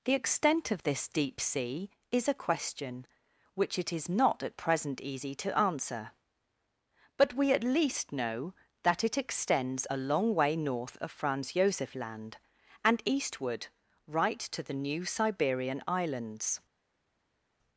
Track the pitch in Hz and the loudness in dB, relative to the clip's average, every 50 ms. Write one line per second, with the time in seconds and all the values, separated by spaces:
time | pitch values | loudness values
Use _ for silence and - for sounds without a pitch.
0 | _ 247 269 262 - - - - - 302 320 330 - - 208 160 - 156 139 - | _ 2 0 2 2 -2 0 4 4 4 4 4 0 -2 -4 0 0 -2 -2 -2
1 | - - - 160 147 131 - - - - - 143 123 120 131 165 190 - _ _ | -6 -2 0 0 0 0 -2 -6 -6 -2 -2 -2 -2 -2 -4 -6 -6 -8 _ _
2 | _ _ - 247 220 - 269 - - - 165 - - - - - 143 127 123 123 | _ _ 0 2 2 2 -2 0 0 0 0 0 -2 -8 -6 -6 -8 -8 -8 -10
3 | 127 _ _ _ _ _ _ _ _ _ _ 190 196 - - 190 170 - 175 160 | -12 _ _ _ _ _ _ _ _ _ _ -2 0 0 0 -2 -2 -2 -4 -4
4 | - - 175 214 269 214 - - - 123 - - - 160 165 156 - 147 135 - | -2 0 2 4 4 4 4 0 -4 -6 -6 -4 2 2 2 2 2 -4 -4 -4
5 | - 139 135 127 143 139 139 - - 196 - 147 160 190 165 135 - - 127 113 | -6 -6 -6 -4 -6 -6 -6 -4 -4 0 2 4 2 2 2 -2 -6 -6 -6 -8
6 | 107 113 _ _ _ _ _ _ _ _ _ _ _ _ _ _ _ _ _ _ | -8 -10 _ _ _ _ _ _ _ _ _ _ _ _ _ _ _ _ _ _
7 | _ _ _ - 285 269 240 254 277 277 254 - 226 247 254 320 320 262 - - | _ _ _ 4 4 4 4 2 4 4 4 4 4 2 2 4 2 2 0 -4
8 | - - 147 135 120 113 113 117 139 185 - _ _ _ _ _ - 175 175 - | -6 -4 -2 -2 -2 -2 -2 -4 -6 -8 -10 _ _ _ _ _ 2 2 2 2
9 | - 214 - - - - - - - - 175 139 127 127 131 131 - - 139 135 | 0 0 0 -2 -4 -4 -8 -8 2 2 4 4 4 0 -2 -4 -2 -2 -4 -2
10 | 131 135 143 170 208 233 214 165 147 147 160 165 151 143 127 120 123 127 - - | 0 2 2 2 2 2 4 4 4 4 2 0 0 0 0 -2 -4 -8 -8 -8
11 | - 160 - - - 143 135 139 135 - - 180 190 202 185 - 135 - - 135 | -8 -8 -6 -4 -2 -2 -2 -2 -4 -2 2 4 4 4 2 0 -6 -6 -4 -8
12 | 120 113 110 110 110 110 - - _ _ _ _ _ _ - - - 220 233 226 | -8 -6 -8 -10 -10 -12 -14 -16 _ _ _ _ _ _ -20 2 4 4 4 4
13 | - - 269 277 - - - - 135 123 117 110 - - _ _ _ _ _ _ | 2 0 0 0 -2 -4 -6 -4 -2 -2 -2 -4 -6 -14 _ _ _ _ _ _
14 | _ - 151 160 175 - - 247 - - - - 147 - 139 135 139 143 147 165 | _ -2 0 2 2 2 0 -4 -8 -8 -8 -8 -6 -4 -4 -4 -2 -2 -2 -4
15 | 180 - - - 220 220 208 - 151 135 131 127 127 127 135 143 - - 180 185 | -4 -6 -2 0 0 0 2 2 2 2 2 0 0 -2 -4 -4 -4 -2 -2 0
16 | 180 160 135 123 117 110 107 110 - - - - _ _ _ _ _ _ _ _ | 0 0 -2 -4 -6 -8 -8 -6 -4 -6 -6 -6 _ _ _ _ _ _ _ _
17 | _ _ _ _ _ _ _ _ _ _ _ _ _ _ _ | _ _ _ _ _ _ _ _ _ _ _ _ _ _ _